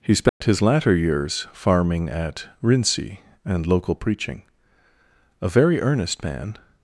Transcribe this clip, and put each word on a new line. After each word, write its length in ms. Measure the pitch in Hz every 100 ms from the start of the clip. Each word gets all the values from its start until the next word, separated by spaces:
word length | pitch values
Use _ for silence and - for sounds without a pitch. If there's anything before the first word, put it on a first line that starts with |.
He 120 | -
spent 300 | 101 - _
his 180 | - 98
latter 320 | 107 151 -
years 520 | 87 82 73 73 - -
farming 560 | - 107 90 87 85 82
at 380 | 82 80 - - _
Rinsey 560 | 113 131 110 - - 98 _ _
and 220 | - 90 80
local 260 | 90 90
preaching; 520 | 85 110 104 - - _ _ _ _ _ _ _ _ _ _
a 80 | 98
very 320 | 117 160 160
earnest 420 | 123 139 87 -
man. 320 | 82 65 98 107 _ _